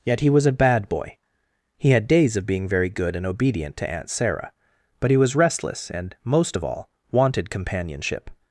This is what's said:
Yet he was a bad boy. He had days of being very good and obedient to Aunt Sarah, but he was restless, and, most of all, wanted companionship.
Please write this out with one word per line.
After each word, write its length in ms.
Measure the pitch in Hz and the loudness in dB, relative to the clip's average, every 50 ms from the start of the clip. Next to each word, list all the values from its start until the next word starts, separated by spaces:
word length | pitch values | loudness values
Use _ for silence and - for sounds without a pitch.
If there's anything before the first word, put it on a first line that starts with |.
| _ | _
Yet 180 | 123 120 117 | -2 -2 2
he 80 | 147 143 | 2 4
was 160 | 143 147 143 | 4 4 4
a 60 | 143 | 2
bad 380 | 131 - 135 127 123 110 101 - | 2 4 4 4 4 2 0 -2
boy. 280 | 85 76 - - - _ _ _ _ _ _ _ _ _ _ _ _ | -4 -4 -4 -8 -14 _ _ _ _ _ _ _ _ _ _ _ _
He 140 | _ - 139 | _ 2 4
had 160 | 131 117 107 | 4 4 4
days 300 | 117 156 170 160 117 110 | 4 4 4 4 4 0
of 80 | 101 92 | -2 -2
being 220 | 98 95 92 95 | -2 -2 -2 -2
very 220 | 92 98 92 92 92 | -2 0 0 0 0
good 260 | 98 - 90 87 87 | -2 -2 -4 -2 -2
and 100 | 87 92 | -4 -4
obedient 500 | 92 92 110 127 135 110 80 76 73 - | -4 -2 0 0 0 0 -2 -6 -8 -8
to 120 | - - - | -8 -8 -6
Aunt 200 | 82 82 - - | -6 -8 -10 -10
Sarah, 420 | - - 123 110 80 - - - _ _ _ _ _ _ _ _ _ _ | -4 -2 -2 -2 -2 -4 -8 -14 _ _ _ _ _ _ _ _ _ _
but 120 | - 123 | 2 2
he 60 | 135 | 4
was 180 | 131 135 127 135 | 4 4 4 4
restless, 540 | 143 170 160 - - - - - - - - | 2 2 2 0 -4 -8 -8 -8 -10 -12 -10
and, 260 | - 87 90 92 - _ _ | -8 -8 -8 -10 -14 _ _
most 340 | 117 135 160 170 - - | 0 0 0 0 0 -4
of 100 | 92 | -6
all, 260 | 78 65 58 - - _ _ _ _ _ | -4 -4 -6 -8 -10 _ _ _ _ _
wanted 400 | - 123 135 131 127 113 87 - | 2 2 2 2 0 -2 -4 -4
companionship. 800 | - 101 92 - 101 92 85 82 73 69 - - - - _ - - _ _ _ | -8 -8 -6 -4 -6 -6 -6 -8 -8 -8 -6 -6 -8 -8 _ -14 -18 _ _ _